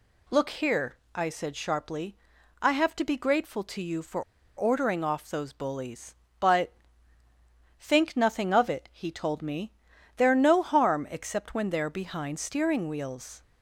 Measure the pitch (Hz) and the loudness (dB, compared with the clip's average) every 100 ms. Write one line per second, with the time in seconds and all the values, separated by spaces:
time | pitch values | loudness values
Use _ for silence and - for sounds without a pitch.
0 | _ _ _ 269 285 - 302 190 127 - | _ _ _ 2 2 -2 0 0 -2 -10
1 | _ - 165 - 156 143 - 151 - 156 | _ -6 -4 -4 -8 -6 -2 -2 -2 -6
2 | 180 - _ _ _ _ 254 277 320 - | -6 -10 _ _ _ _ 0 2 0 0
3 | 302 277 262 294 311 214 196 - 170 165 | -2 0 2 0 0 -8 -8 -8 -6 -6
4 | 160 180 - _ _ - 220 262 254 175 | -4 -8 -8 _ _ -2 0 2 0 0
5 | 156 151 - 156 143 - 139 135 127 117 | 0 -2 -4 -6 -6 -6 -6 -6 -8 -12
6 | - _ _ _ 190 180 - _ _ _ | -18 _ _ _ 4 4 2 _ _ _
7 | _ _ _ _ _ _ _ _ - 302 | _ _ _ _ _ _ _ _ 2 2
8 | 320 254 226 220 190 196 240 143 - - | 4 2 0 2 2 4 4 -2 -6 -10
9 | 170 160 160 151 151 147 214 _ _ - | -10 -4 -4 -2 -4 -6 -8 _ _ -20
10 | _ - 254 262 285 349 330 302 226 151 | _ 2 4 6 6 4 4 4 4 2
11 | - 165 - 208 - 226 208 165 151 190 | -2 -10 -6 -6 -6 -6 -2 0 -2 -4
12 | 180 175 143 156 - 285 320 285 160 151 | -8 -6 -6 -6 -6 0 0 0 -2 -4
13 | 135 127 - - _ _ | -6 -8 -14 -18 _ _